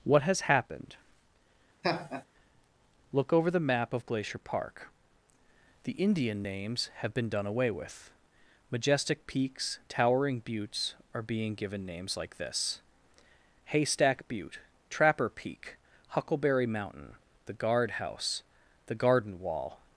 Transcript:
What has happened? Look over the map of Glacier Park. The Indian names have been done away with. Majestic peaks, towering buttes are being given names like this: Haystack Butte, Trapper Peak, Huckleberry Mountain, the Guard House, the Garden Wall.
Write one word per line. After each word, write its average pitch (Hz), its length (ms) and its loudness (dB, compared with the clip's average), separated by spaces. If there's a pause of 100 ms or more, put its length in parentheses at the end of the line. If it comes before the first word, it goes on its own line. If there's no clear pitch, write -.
What 139 200 6
has 185 180 2
happened? - 540 0 (2250)
Look 135 220 2
over 165 160 6
the 175 100 2
map 127 320 2
of 120 140 -4
Glacier 110 320 -4
Park. - 500 -6 (960)
The - 80 -4
Indian 135 500 2
names 101 480 -4 (120)
have 113 120 -2
been 117 160 -2
done 104 180 -2
away 113 260 0
with. - 380 -10 (600)
Majestic 143 560 0
peaks, - 640 -2
towering 127 560 2
buttes 107 500 -6 (200)
are 117 80 -4
being 110 340 -2
given 101 280 -4
names 90 320 -8
like 85 200 -8
this: - 420 -4 (920)
Haystack 143 580 2
Butte, 98 300 -8 (300)
Trapper 151 400 4
Peak, - 500 -10 (320)
Huckleberry 139 580 2
Mountain, 98 480 -6 (300)
the 98 80 -8
Guard 117 440 2
House, - 440 -4 (440)
the 120 80 -4
Garden 110 460 4
Wall. 78 420 -6 (140)